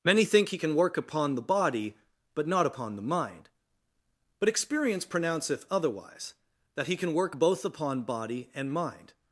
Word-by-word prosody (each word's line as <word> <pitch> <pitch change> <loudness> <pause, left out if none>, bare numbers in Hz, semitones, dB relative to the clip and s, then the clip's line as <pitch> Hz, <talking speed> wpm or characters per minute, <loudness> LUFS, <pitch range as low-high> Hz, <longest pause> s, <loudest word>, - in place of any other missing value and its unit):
Many 195 +5 +7
think 205 -1 +6
he 190 - -3
can 160 -2 0
work 175 +2 +3
upon 150 -3 -1
the 120 - -3
body, 120 - +1 0.4
but 155 0 -2
not 180 0 +4
upon 120 -5 -4
the 100 - -10
mind. - - -3 0.9
But 205 - +4
experience 230 - +1
pronounceth 165 -5 -1
otherwise, 195 0 -3 0.4
that - - -2
he 180 - 0
can 175 -2 -2
work 180 +2 0
both 180 +4 +3
upon 145 -7 -3
body 120 +1 -6
and 135 0 -5
mind. 165 -5 -5
165 Hz, 170 wpm, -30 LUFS, 135-185 Hz, 0.9 s, Many